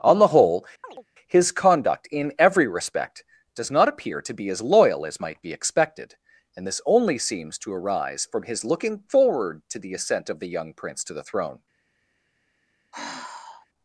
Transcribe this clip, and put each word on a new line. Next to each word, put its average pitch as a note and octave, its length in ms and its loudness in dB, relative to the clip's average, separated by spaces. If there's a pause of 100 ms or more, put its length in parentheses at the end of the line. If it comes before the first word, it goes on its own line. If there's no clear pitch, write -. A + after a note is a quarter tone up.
On A2 160 6
the G#3 100 8
whole, G2+ 380 4 (640)
his F3+ 240 4
conduct, D3 580 2
in D3 300 -4
every E3+ 280 6
respect, - 560 -6 (320)
does A#2 140 -8
not E3 180 4
appear G2 340 -8
to G2 120 -12
be G2 160 -8
as F#2+ 120 -6
loyal A#2 440 4
as - 140 -12
might D#2+ 220 -10
be E2 120 -10
expected, - 640 -2 (400)
and F#2 100 -12
this F#2+ 180 -8
only F#3 360 2
seems E2 400 -8
to G#2 140 -10
arise F2 580 -6
from G#2+ 120 -6
his G#2+ 200 -8
looking G3+ 440 -4
forward C3+ 640 2
to - 80 -12
the F#2 160 -10
ascent F#2+ 360 -6
of E2 100 -6
the F#2+ 80 -10
young E2 260 -8
Prince - 320 -12
to E2+ 80 -14
the D2 100 -12
throne." D2+ 400 -8 (2250)